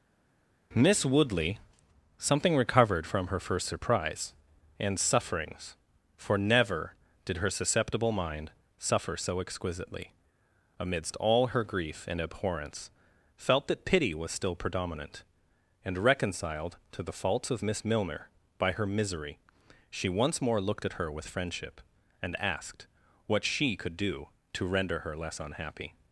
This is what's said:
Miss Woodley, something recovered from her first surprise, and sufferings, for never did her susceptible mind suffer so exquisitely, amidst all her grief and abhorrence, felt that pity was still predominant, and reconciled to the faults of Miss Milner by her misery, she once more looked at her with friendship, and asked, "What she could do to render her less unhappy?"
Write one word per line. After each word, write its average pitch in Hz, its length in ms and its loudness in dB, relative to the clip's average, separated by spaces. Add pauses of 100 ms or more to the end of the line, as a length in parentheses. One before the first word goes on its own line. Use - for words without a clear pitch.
(720)
Miss 160 300 6
Woodley, 117 540 4 (600)
something 147 380 4
recovered 107 500 6
from 92 220 -2
her 92 120 0
first - 280 -2
surprise, 104 640 0 (480)
and 101 180 0
sufferings, - 800 -2 (400)
for - 220 0
never 101 580 2 (300)
did 90 120 -2
her 95 120 0
susceptible 113 640 0
mind 78 400 -4 (260)
suffer - 400 0
so 92 240 -2
exquisitely, - 720 -8 (680)
amidst 87 380 -4
all 117 300 4
her 117 160 0
grief 82 440 -4
and 85 140 -2
abhorrence, 80 680 -6 (440)
felt - 320 2
that - 160 -2
pity 123 320 2
was 82 160 -6
still 90 240 -2
predominant, 85 680 -6 (600)
and 92 140 -2
reconciled 87 760 0 (160)
to - 100 -8
the - 160 -8
faults 101 320 0
of 107 140 -2
Miss 104 200 -2
Milner 104 460 -2 (300)
by 92 140 2
her 107 140 -2
misery, 95 520 -2 (500)
she - 220 -2
once 117 320 2
more 117 180 2
looked 98 240 -2
at - 160 -4
her 82 100 -2
with 76 160 -8
friendship, 85 540 -6 (400)
and 87 160 -4
asked, - 500 -6 (400)
"What 104 160 2
she 131 320 0
could 85 220 -6
do 85 320 -4 (240)
to - 160 -2
render 90 300 0
her 76 180 -6
less 80 240 -8
unhappy?" 76 540 -10 (180)